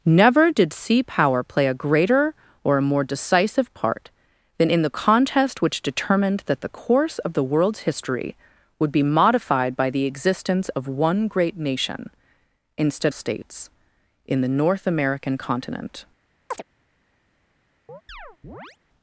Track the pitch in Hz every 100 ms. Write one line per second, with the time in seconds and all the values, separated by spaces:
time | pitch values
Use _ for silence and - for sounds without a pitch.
0 | 170 165 226 262 330 302 170 - - 240
1 | 262 - 147 127 123 - 135 131 143 151
2 | 190 262 302 - _ _ - 139 139 143
3 | 139 139 - 185 214 - 247 - 113 -
4 | - _ _ _ _ - 165 165 156 -
5 | - 220 262 269 262 - 165 - - -
6 | - 196 196 196 - 143 - - - 247
7 | 320 - 180 160 131 151 185 214 - -
8 | - 123 - - _ _ _ _ 156 147
9 | 143 156 196 240 - 135 127 127 131 135
10 | 135 139 185 190 - 185 185 - 131 131
11 | 160 190 220 190 170 170 147 131 - -
12 | - _ _ _ _ _ _ - 151 -
13 | 151 - - 107 - - - _ _ _
14 | _ _ - 135 127 135 156 190 190 160
15 | 139 139 143 135 - 123 - - - -
16 | - _ _ _ _ - - _ _ _
17 | _ _ _ _ _ _ _ _ - 539
18 | - 960 659 381 - 285 - _ _ _